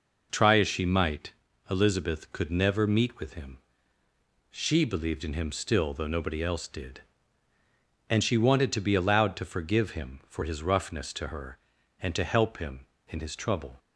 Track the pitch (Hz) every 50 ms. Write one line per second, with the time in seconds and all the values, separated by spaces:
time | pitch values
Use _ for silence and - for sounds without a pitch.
0 | _ _ _ _ _ _ - - 113 107 107 107 98 - - - 92 90 92 95
1 | 90 80 76 73 - - _ _ _ _ _ _ _ - 98 92 101 107 95 92
2 | 78 82 80 78 - _ - - 90 76 85 90 95 101 95 107 107 104 104 110
3 | 123 120 - - - - - - 71 67 67 - _ _ _ _ _ _ _ _
4 | _ _ _ _ _ _ _ _ _ _ - - - - 151 170 156 117 101 82
5 | 80 82 80 73 - 78 71 85 82 78 - - - - 117 98 80 73 69 73
6 | 78 76 80 85 76 - 80 78 82 87 90 82 - - - - 65 65 69 -
7 | - _ _ _ _ _ _ _ _ _ _ _ _ _ _ _ _ _ _ _
8 | _ _ 113 107 - - 127 113 110 127 135 135 139 110 - 107 92 101 101 95
9 | 87 101 104 107 110 101 92 - 92 - - 92 82 80 104 113 107 90 - 82
10 | 71 64 65 67 - _ - - - 80 80 73 78 90 98 95 - - - 73
11 | 71 - - - 76 69 78 73 67 65 69 _ _ _ _ _ _ _ _ _
12 | - 92 82 - 90 - - 117 110 - - - 82 73 67 65 - _ _ _
13 | _ - - 82 78 76 - - - 117 101 80 71 67 65 - _ _ _